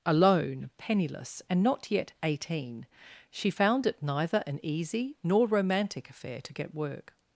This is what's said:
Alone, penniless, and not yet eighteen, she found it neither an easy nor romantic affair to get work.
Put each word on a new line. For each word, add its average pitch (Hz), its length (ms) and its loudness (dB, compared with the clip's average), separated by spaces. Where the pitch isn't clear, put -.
Alone, 156 720 4
penniless, - 720 -2
and 180 120 4
not 254 300 0
yet 190 220 -2
eighteen, 143 640 -4
she - 220 -2
found 233 340 2
it - 160 -2
neither 147 460 0
an 139 160 -6
easy 170 600 -4
nor 202 240 4
romantic 196 640 0
affair 127 320 -10
to - 120 -12
get - 200 -8
work. 147 400 -6